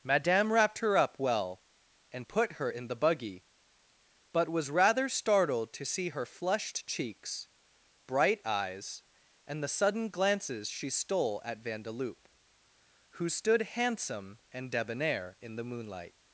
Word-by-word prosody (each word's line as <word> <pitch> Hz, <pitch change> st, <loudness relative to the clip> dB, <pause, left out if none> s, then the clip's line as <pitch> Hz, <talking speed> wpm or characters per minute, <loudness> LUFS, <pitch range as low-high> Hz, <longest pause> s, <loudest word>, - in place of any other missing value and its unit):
Madame 175 Hz, +11 st, +4 dB
wrapped 215 Hz, -1 st, +5 dB
her 210 Hz, -3 st, +3 dB
up -, -, +3 dB
well 115 Hz, -8 st, -1 dB, 0.5 s
and 125 Hz, -1 st, -9 dB
put 225 Hz, -1 st, +1 dB
her 155 Hz, -3 st, -3 dB
in 120 Hz, 0 st, -6 dB
the 125 Hz, -, -4 dB
buggy, 120 Hz, -, 0 dB, 0.9 s
but 170 Hz, -1 st, +3 dB
was 160 Hz, -3 st, -2 dB
rather 225 Hz, -, +5 dB
startled 185 Hz, -, +2 dB
to 140 Hz, -, -8 dB
see 180 Hz, +6 st, -1 dB
her -, -, -5 dB
flushed 190 Hz, +4 st, -2 dB
cheeks, -, -, -5 dB, 0.6 s
bright 210 Hz, 0 st, +3 dB
eyes, 100 Hz, -3 st, -3 dB, 0.4 s
and 145 Hz, +1 st, -7 dB
the 145 Hz, -, -2 dB
sudden 210 Hz, +7 st, +1 dB
glances 190 Hz, -, 0 dB
she 140 Hz, +6 st, -5 dB
stole 130 Hz, -, 0 dB
at 115 Hz, -2 st, -7 dB
Vandeloup, 115 Hz, +2 st, -7 dB, 0.8 s
who 170 Hz, -, -4 dB
stood 220 Hz, +7 st, +3 dB
handsome 210 Hz, -, -3 dB
and 130 Hz, 0 st, -9 dB
debonair 115 Hz, -5 st, -1 dB
in 115 Hz, -2 st, -12 dB
the 115 Hz, -, -6 dB
moonlight. 110 Hz, -8 st, -10 dB
140 Hz, 140 wpm, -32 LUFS, -, 0.9 s, wrapped